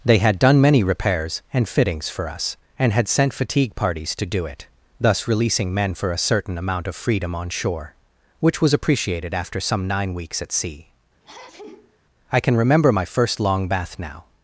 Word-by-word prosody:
They 115 -2 +6
had 105 -2 +2
done 135 +2 +7
many 140 -4 +6
repairs 90 -4 -1
and 125 -6 +1
fittings 80 -2 0
for - - -6
us - - -4 0.2
and 130 -3 +3
had 115 0 +1
sent 140 +4 +2
fatigue 135 -2 -1
parties 80 -3 -3
to - - -4
do - - -3
it, - - -13 0.3
thus - - +2
releasing 110 -4 +1
men 100 -1 -1
for 90 +1 -4
a 85 - -5
certain 100 -4 0
amount 90 -1 -4
of - - -6
freedom 95 -7 -2
on 85 +1 -7
shore, - - -5 0.4
which 165 +1 +2
was 155 -2 +4
appreciated 95 - 0
after 90 +1 -4
some 95 -1 -2
nine 95 -1 -2
weeks 85 -2 -6
at - - -8
sea. 80 -3 -3 1.4
I - - +4
can 125 - +2
remember 135 +4 +5
my 95 -3 0
first 120 +3 0
long 95 -2 0
bath 90 -2 -4
now. - - -11
100 Hz, 185 wpm, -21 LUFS, 90-120 Hz, 1.4 s, done